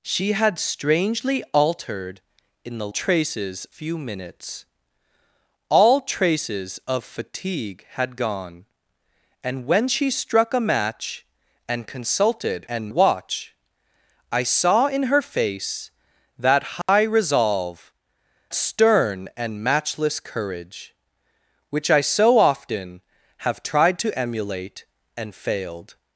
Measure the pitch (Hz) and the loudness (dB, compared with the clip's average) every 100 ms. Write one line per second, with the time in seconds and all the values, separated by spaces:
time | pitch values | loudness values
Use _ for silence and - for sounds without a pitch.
0 | - - 196 202 220 170 - - 147 160 | -4 -2 -2 2 0 0 -4 -2 2 2
1 | 202 226 254 269 - 147 151 170 - 101 | 2 -2 -2 -4 0 2 2 0 -8 -8
2 | 92 95 _ _ _ _ - 117 104 - | -8 -12 _ _ _ _ -12 -8 -6 -4
3 | - 175 151 113 98 92 - - 156 165 | 0 2 0 -2 -6 -6 -12 -10 -8 -6
4 | 131 98 87 - - - _ _ _ _ | -8 -8 -10 -12 -12 -12 _ _ _ _
5 | _ _ _ _ _ _ _ 156 220 277 | _ _ _ _ _ _ _ 6 6 4
6 | 277 - 180 156 - 101 95 - - 127 | 0 0 0 0 -2 -6 -6 -10 -6 -6
7 | - - 113 - 185 175 107 92 _ - | -6 -12 -10 -8 -6 -6 -6 -10 _ -6
8 | 127 123 117 98 92 85 101 _ _ _ | -6 -2 -4 -4 -8 -14 -20 _ _ _
9 | _ _ _ _ 127 131 123 185 254 - | _ _ _ _ -8 -6 0 0 0 -2
10 | 277 - - 220 226 254 220 127 107 - | -2 -2 0 0 2 -2 0 0 -2 -6
11 | - - _ _ _ _ - 120 113 127 | -12 -12 _ _ _ _ -8 -8 -6 -8
12 | 120 - 208 226 110 90 - 117 107 127 | -4 2 2 2 -4 -4 -4 -6 -4 4
13 | 185 98 - - - _ _ _ _ _ | 4 4 -4 -10 -10 _ _ _ _ _
14 | _ _ _ 120 127 - 175 208 269 277 | _ _ _ -2 2 4 4 4 4 0
15 | 254 285 - - 110 98 - - - _ | 2 2 0 -2 0 -2 -6 -8 -12 _
16 | _ _ _ - 123 139 - - - 202 | _ _ _ 0 4 4 2 -6 2 2
17 | 220 220 160 139 110 101 90 87 - _ | 4 2 2 2 2 0 -4 -10 -20 _
18 | _ _ _ _ _ - - - 220 208 | _ _ _ _ _ 0 0 4 4 6
19 | 117 95 95 - 117 104 113 147 - - | 2 -2 -10 -8 -6 -2 0 0 -2 -2
20 | 151 - - 120 101 90 87 - - _ | -2 -2 -6 -6 -4 -6 -10 -16 -18 _
21 | _ _ _ _ _ _ _ 151 - 151 | _ _ _ _ _ _ _ -6 2 2
22 | - - 220 247 165 139 - 107 92 90 | 4 4 6 6 4 2 -4 -6 -6 -14
23 | _ _ _ _ 123 113 - 147 170 180 | _ _ _ _ -4 -4 -2 4 4 2
24 | 226 - 123 113 101 92 95 - - _ | -4 -2 -4 -2 -4 -4 -6 -12 -20 _
25 | _ - 110 - - 101 92 85 107 - | _ -10 -10 -6 -4 -2 -4 -8 -14 -20
26 | _ | _